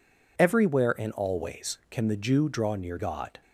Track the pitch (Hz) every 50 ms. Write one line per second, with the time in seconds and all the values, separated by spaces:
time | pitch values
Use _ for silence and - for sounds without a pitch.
0 | _ _ _ _ _ _ _ 117 165 170 202 226 220 180 139 135 123 120 - -
1 | 110 107 - - 101 95 95 85 80 87 - - - - - _ _ _ - -
2 | 113 110 107 104 101 120 131 143 151 151 127 123 110 104 107 98 90 87 87 82
3 | 107 90 78 76 62 - _ - _ _